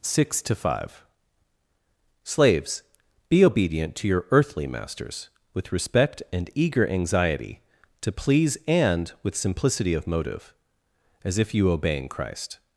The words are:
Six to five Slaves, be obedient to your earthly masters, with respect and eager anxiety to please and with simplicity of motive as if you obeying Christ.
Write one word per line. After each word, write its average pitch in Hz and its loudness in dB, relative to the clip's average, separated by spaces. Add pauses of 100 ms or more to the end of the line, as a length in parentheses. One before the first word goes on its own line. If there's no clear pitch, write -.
Six - 0
to 113 -2
five 52 -6 (1160)
Slaves, 104 2 (480)
be 185 8
obedient 82 2
to - -4
your 90 0
earthly 131 2
masters, - -10 (240)
with - -6
respect - 0
and 90 -4
eager 143 2
anxiety 82 -2 (400)
to - -4
please 143 2 (100)
and 104 2 (120)
with 98 -4
simplicity 92 -2
of 76 -4
motive - -6 (720)
as 98 -2
if 107 0
you 98 4
obeying 73 -2
Christ. - -10 (160)